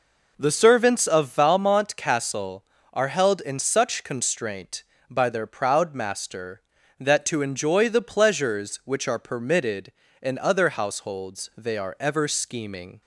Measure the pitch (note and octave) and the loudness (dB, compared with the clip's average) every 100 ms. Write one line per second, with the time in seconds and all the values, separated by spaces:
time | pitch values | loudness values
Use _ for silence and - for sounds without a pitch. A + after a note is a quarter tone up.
0 | _ _ _ - C#3 - A3 B3 B3 A#3+ | _ _ _ -2 0 6 6 8 4 2
1 | - D#3+ C#3 - D3 F#3+ G3 G3+ G#3 - | 2 2 2 2 4 4 4 2 0 -4
2 | D3+ A#2+ - G#2+ F#2+ F#2+ _ _ _ - | 0 0 0 -6 -8 -10 _ _ _ -4
3 | C3+ D3+ F#3+ F#3+ D3 C3+ - G#3+ B3 - | -2 2 4 2 -4 -4 0 2 0 -4
4 | - C3+ - - A2+ G2 F2 - _ _ | -6 -4 -4 -4 -6 -8 -10 -14 _ _
5 | _ B2+ B2 A2+ G#2+ - B2+ D3 E3+ C3+ | _ 0 0 0 -8 -2 2 2 0 -4
6 | G#2+ G2 - G2 F2+ G2 _ _ _ _ | -6 -6 -10 -12 -14 -16 _ _ _ _
7 | C3+ D3 - D#3 C#3 C3 D3+ F#3 A#3 A3+ | 2 2 2 -2 -2 -2 0 2 2 0
8 | - G3+ G#3+ D3+ C3+ G#2 G2+ - - C3 | -2 2 2 2 -2 -2 -8 -12 -6 -4
9 | - A2+ - B2 A#2+ F3 B2 G2 F#2 _ | -2 -4 -4 -8 0 0 0 -6 -10 _
10 | _ _ C3 C3 E3 F#3+ E3+ - G2+ - | _ _ -6 -2 0 2 0 0 -6 -6
11 | G#2+ G2 F#2+ G2 - - A2+ G#2+ F#2+ - | -8 -8 -10 -12 -16 -10 -6 -4 -6 -4
12 | C#3+ D3+ D3 - - A#2+ G#2+ F#2+ F2+ G#2 | -4 -2 -2 -4 -6 -8 -8 -10 -12 -16